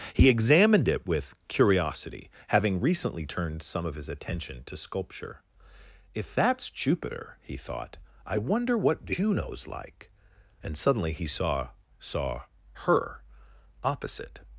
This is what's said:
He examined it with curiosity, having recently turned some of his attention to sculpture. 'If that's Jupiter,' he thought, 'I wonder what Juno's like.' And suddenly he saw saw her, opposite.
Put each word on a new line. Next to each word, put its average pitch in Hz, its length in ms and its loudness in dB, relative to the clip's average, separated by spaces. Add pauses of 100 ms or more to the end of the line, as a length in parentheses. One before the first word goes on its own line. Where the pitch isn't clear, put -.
(120)
He - 160 8
examined 143 580 6
it 73 180 0
with 78 280 -2 (140)
curiosity, 92 800 2 (180)
having 98 320 2
recently 110 460 0
turned 78 380 -4
some 85 240 -4
of 80 100 -4
his 73 140 -8
attention 71 540 -8
to - 140 -10
sculpture. - 640 -8 (760)
'If 107 180 -8
that's 220 360 0
Jupiter,' - 720 -4
he - 160 -10
thought, 57 400 -10 (280)
'I 101 120 -4
wonder 226 400 0
what 156 280 0
Juno's 180 600 -2
like.' - 420 -14 (540)
And 80 140 -2
suddenly 107 340 2
he 78 160 -4
saw 71 420 0 (300)
saw 65 440 -4 (440)
her, - 360 0 (600)
opposite. - 560 -4 (180)